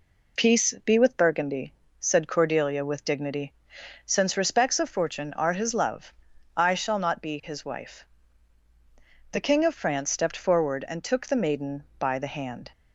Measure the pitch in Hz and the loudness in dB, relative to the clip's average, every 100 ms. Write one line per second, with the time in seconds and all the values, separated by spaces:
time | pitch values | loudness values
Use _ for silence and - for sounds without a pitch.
0 | _ _ _ - 226 226 - - - 226 | _ _ _ 2 4 4 2 -2 2 4
1 | 254 - 170 156 143 139 151 _ _ _ | 4 6 4 4 -4 -4 -8 _ _ _
2 | - 175 156 - 160 156 143 143 143 147 | 0 0 2 2 4 2 2 -2 -4 -4
3 | - 143 143 143 143 _ _ - - - | -4 -4 -4 -6 -8 _ _ -20 -20 -20
4 | - - 185 - 190 - 254 - 320 - | -2 0 2 0 2 2 2 0 -2 -2
5 | 160 - 147 - 160 175 226 226 131 107 | -2 -4 -8 -2 -2 0 -2 0 -2 -4
6 | - - - - - - 175 185 - 208 | -16 -20 -20 -20 -8 0 2 2 -2 0
7 | 175 - 156 147 - 147 143 127 - - | 0 -2 -6 -8 -8 -10 -8 -10 -10 -20
8 | - _ _ _ _ _ _ _ _ - | -20 _ _ _ _ _ _ _ _ -20
9 | - - - 202 - 294 330 - 170 139 | -20 -20 -6 -4 2 4 4 0 -2 -2
10 | 143 - 165 - - 170 151 135 - 165 | -4 -2 -2 -2 2 2 2 -2 -6 -10
11 | - 254 - 262 165 143 139 143 - - | -2 -4 0 0 0 -2 -4 -6 -12 -4
12 | 135 131 - 147 135 120 147 _ _ | -2 -2 -4 -6 -8 -10 -14 _ _